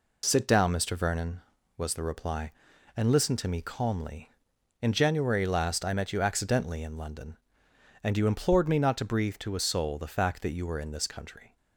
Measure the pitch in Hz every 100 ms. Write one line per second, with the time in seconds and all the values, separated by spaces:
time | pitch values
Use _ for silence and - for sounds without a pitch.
0 | _ _ - - - 110 90 85 - 87
1 | 85 82 85 90 _ _ _ - 82 -
2 | 82 78 85 80 78 _ _ _ _ -
3 | 113 143 - 127 92 85 - - 120 95
4 | 76 73 - _ _ _ _ _ 117 107
5 | 151 156 131 107 95 90 82 87 92 98
6 | 95 101 101 - 98 123 - 80 80 78
7 | 78 76 76 80 _ _ _ _ - -
8 | 107 104 107 104 - 180 156 156 143 131
9 | 107 113 104 - 107 95 - 92 76 73
10 | 80 - 92 - 87 82 87 80 76 76
11 | - - 76 - - _ _